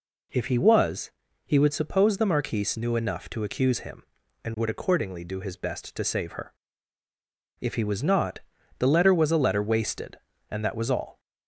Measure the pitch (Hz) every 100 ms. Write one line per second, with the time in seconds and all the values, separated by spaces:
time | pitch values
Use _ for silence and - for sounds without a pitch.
0 | _ _ _ 127 - 123 185 220 87 90
1 | - _ _ _ _ 143 147 - 160 190
2 | 214 196 214 156 - 107 101 - 117 117
3 | 113 87 - 113 104 - 131 120 - -
4 | _ _ _ _ 113 110 113 107 - 175
5 | 98 90 87 95 95 87 90 82 - -
6 | 101 104 85 - - _ _ _ _ _
7 | _ _ _ _ _ _ 120 - 104 101
8 | 147 190 95 - - _ _ - 131 165
9 | 190 180 151 160 113 104 104 113 107 -
10 | - - _ _ _ 107 107 113 117 120
11 | - - _ _